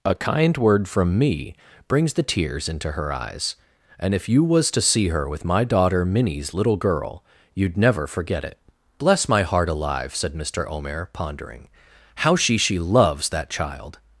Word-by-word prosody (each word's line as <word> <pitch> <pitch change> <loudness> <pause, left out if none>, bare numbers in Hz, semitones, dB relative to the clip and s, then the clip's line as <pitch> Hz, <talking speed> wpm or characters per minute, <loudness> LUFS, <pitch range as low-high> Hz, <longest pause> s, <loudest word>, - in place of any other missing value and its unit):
A - - +1
kind 160 +1 +1
word 105 -5 +3
from 95 0 +1
me 95 - 0 0.3
brings 145 +3 +2
the 170 - 0
tears 80 - -2
into 80 -1 -6
her 75 -1 -5
eyes; 65 -1 -5 0.4
and 95 +3 -1
if 90 - -5
you 130 +7 +5
was 165 -1 +3
to - - 0
see 105 -6 +4
her 75 -4 -3
with 75 +3 -9
my 90 +7 +2
daughter 90 -5 +2
Minnie's 90 - -1
little 105 +2 +1
girl, - - -3 0.3
you'd 95 -2 -2
never 105 - +3
forget - - -5
it. - - -10 0.4
Bless 195 +1 +3
my 105 -3 +4
heart 90 -1 0
alive!' 75 -3 -4
said - - -3
Mister 75 -2 -5
Omer, 75 +3 -8
pondering, 70 -4 -10 0.5
'how 155 +3 +3
she 120 -10 +3
she 95 -2 +2
loves 85 - +3
that - - -6
child! - - -7
90 Hz, 175 wpm, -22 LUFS, 75-115 Hz, 0.5 s, you